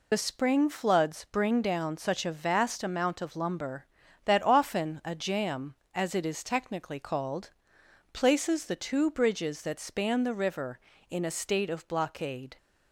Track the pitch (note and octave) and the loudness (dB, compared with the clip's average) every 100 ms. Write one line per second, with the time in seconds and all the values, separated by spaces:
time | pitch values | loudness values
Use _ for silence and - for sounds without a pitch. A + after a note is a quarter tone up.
0 | _ G#3+ - - B3+ C#4 D4 - A3 F3+ | _ 0 0 0 2 4 2 2 4 6
1 | D#3 - - G#3 G#3 A#3+ G#3 E3+ D#3+ D#3+ | 4 -2 -4 0 2 2 2 0 -2 -2
2 | - F#3 F3+ D#3 E3+ F#3 A#3 - G3 F3+ | -2 -2 -2 -2 0 2 2 -2 -4 0
3 | F3+ F3 E3 D#3+ E3+ F3 C#3+ C3+ _ _ | 0 -2 -8 -4 -4 -4 -6 -8 _ _
4 | - _ - G3+ G3+ C4+ C#4 F#3+ D#3 D#3 | -20 _ 2 4 6 4 4 -2 -2 -6
5 | E3 E3 F#3 G3+ G3+ C3+ C#3 - _ - | -8 -6 -2 -2 -2 -4 -6 -12 _ -4
6 | F#3 F#3+ D#3+ D#3 - B3+ - F#3 - C#3+ | -2 0 -2 -4 -4 -4 -2 -10 -8 -10
7 | - D3 C3+ D3+ - _ _ _ - - | -4 -4 -2 -6 -10 _ _ _ -20 -20
8 | _ - B3+ C#4+ - D#4+ - F3 - C4+ | _ 2 4 4 2 -2 -2 -6 -2 0
9 | D4+ C#4+ A#3+ G3+ D#3+ D3 D#3+ D3+ - - | 0 2 0 2 -4 -4 -6 -6 -6 -4
10 | F#3+ A#3+ B3 G#3 G3 F3 C3 B2 _ _ | 0 0 0 0 -2 -2 -8 -8 _ _
11 | _ F3 E3+ - - G3 G3 E3 - E3 | _ -4 -4 -4 0 0 0 -4 -2 -2
12 | D#3 - D3+ B2+ C3 - _ _ _ | -2 -4 -8 -8 -12 -18 _ _ _